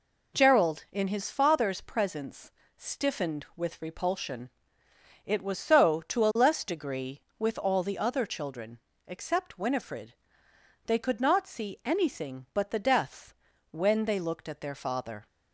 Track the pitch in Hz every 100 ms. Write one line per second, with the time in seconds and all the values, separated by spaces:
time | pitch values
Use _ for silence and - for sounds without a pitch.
0 | _ _ _ - 269 247 165 - - 202
1 | 196 202 - - 277 311 208 185 - 240
2 | 202 151 135 - - _ _ _ - -
3 | - - 170 151 - - 170 - 160 160
4 | 180 190 - 123 127 _ _ _ _ _
5 | _ _ - 202 190 185 - 311 180 156
6 | - 240 214 226 262 311 - 160 143 131
7 | 131 139 _ _ 220 226 196 190 180 196
8 | 226 269 214 - 143 127 113 117 _ _
9 | - 180 - 349 359 - 202 269 - 123
10 | 113 _ _ _ _ _ _ _ - 226
11 | 262 220 262 381 - - 208 190 240 370
12 | 349 - 143 131 131 - 196 214 262 247
13 | 139 - - _ _ _ _ 160 196 220
14 | 214 202 165 160 - 147 147 139 135 127
15 | 117 104 - _ _